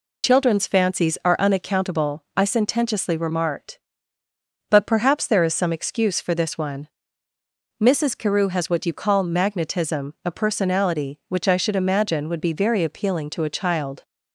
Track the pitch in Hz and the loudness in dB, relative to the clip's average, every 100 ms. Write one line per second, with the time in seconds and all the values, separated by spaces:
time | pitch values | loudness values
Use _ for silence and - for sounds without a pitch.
0 | _ _ - 254 262 208 - 190 185 - | _ _ 2 4 4 0 0 0 0 2
1 | 165 - 180 175 202 190 - 190 190 160 | 0 0 0 2 2 0 0 -2 0 -2
2 | 147 147 _ - 196 233 208 233 233 202 | -2 -4 _ -2 0 0 -2 -2 -2 -2
3 | - 160 165 165 165 139 - - _ _ | -2 -2 -2 0 -2 -4 -12 -20 _ _
4 | _ _ _ _ _ _ _ 208 208 220 | _ _ _ _ _ _ _ 4 4 2
5 | 247 294 - 202 165 - 170 165 - - | 2 0 2 2 2 0 -2 -2 -4 -2
6 | 220 - - 170 165 - 147 139 147 _ | 0 -2 -4 -2 -2 -4 -6 -6 -12 _
7 | _ _ _ _ _ _ _ _ 220 285 | _ _ _ _ _ _ _ _ 2 4
8 | 285 - 214 202 202 180 165 170 175 - | 0 -2 0 2 2 -2 -2 -2 -2 -4
9 | 208 202 180 170 196 180 160 185 165 147 | 0 2 2 0 0 -2 -4 -4 -2 -4
10 | 143 - - - 214 - 185 185 196 160 | -6 -6 -8 -2 -2 0 0 2 0 0
11 | 139 143 _ 185 - 180 - 190 185 196 | -4 -8 _ -2 2 2 0 0 0 0
12 | 214 156 151 170 170 156 208 220 165 - | 0 -2 -2 -2 -2 0 0 0 -2 -2
13 | 196 175 147 - 156 - 185 165 139 139 | -2 -2 -4 -4 -4 -2 -2 -2 -4 -8
14 | _ _ _ | _ _ _